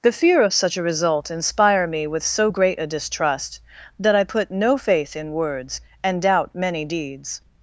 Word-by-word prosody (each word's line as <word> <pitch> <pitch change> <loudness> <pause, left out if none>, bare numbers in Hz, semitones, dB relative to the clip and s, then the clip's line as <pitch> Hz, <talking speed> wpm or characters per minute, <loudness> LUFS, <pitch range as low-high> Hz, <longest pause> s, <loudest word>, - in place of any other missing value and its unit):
The 240 - +6
fear 340 +5 +4
of 200 - +3
such 185 -2 +2
a - - -3
result 165 -2 0
inspire 185 +4 +3
me 155 -2 -4
with 160 +1 -5
so 215 0 +2
great 190 -3 +1
a 160 - -4
distrust, 145 - -3 0.4
that 215 +1 +3
I 200 - +5
put 205 +1 -3
no 220 +8 +1
faith 155 - -1
in 155 0 -8
words, 140 -5 -5 0.2
and 185 -1 -1
doubt 190 -5 +2
many 180 -4 -3
deeds. 140 -4 -7
170 Hz, 190 wpm, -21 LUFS, 155-195 Hz, 0.4 s, The